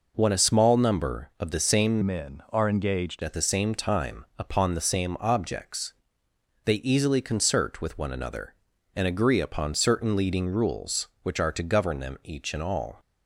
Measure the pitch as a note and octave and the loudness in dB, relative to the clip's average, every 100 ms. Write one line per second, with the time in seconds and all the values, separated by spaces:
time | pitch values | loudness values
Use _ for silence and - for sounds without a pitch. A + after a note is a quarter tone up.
0 | _ - A2 F#2+ - A2 A2+ A#2+ A#2+ F#2+ | _ 2 2 4 4 6 6 6 4 2
1 | C#2+ A#1 - _ F2 E2 - G#2+ A2 A2 | 0 -4 -10 _ -4 -2 2 2 4 2
2 | G2 F2+ C#2+ C#2+ - A2 G#2+ G2+ G2 F#2+ | 0 -2 -6 -14 -4 0 2 2 0 0
3 | F2 - D#2 E2 - G2 G#2 A2 - G2+ | -2 -6 -6 -4 -2 0 0 -2 0 0
4 | B1+ G#1+ - - G2+ G2+ F#2 E2 - F#2+ | -2 -8 -18 -14 -4 0 0 0 0 -2
5 | F2+ F2+ G#2+ A#2+ E2+ - - - - _ | -2 -2 0 0 -2 -10 -8 -10 -10 _
6 | _ _ _ _ _ _ - G#2+ C3 C3+ | _ _ _ _ _ _ 0 0 2 2
7 | C#3 C3+ - A2 - A#2 C#2 - D#2+ - | 4 2 0 0 2 2 0 -4 -8 -4
8 | C#2+ B1+ B1 A#1 G1+ _ _ _ _ - | -6 -4 -6 -8 -12 _ _ _ _ -2
9 | F#2 F2+ A#2+ A#2 D2+ - D2+ D2+ - A#2 | -2 2 4 4 0 -2 -2 0 2 2
10 | A2+ G2+ F#2+ F#2 F2+ G2 G#2+ A1 - - | 0 0 0 0 -2 0 -2 -2 -6 -8
11 | - _ F#2 - D#2+ - E2+ G#2 F#2 C#2+ | -8 _ -6 -2 -2 -2 0 0 2 -4
12 | C2 C#2 - D2 - D2+ E2+ F2+ A1+ - | -6 -10 -12 -10 -6 -6 -2 -4 -4 -12
13 | _ _ | _ _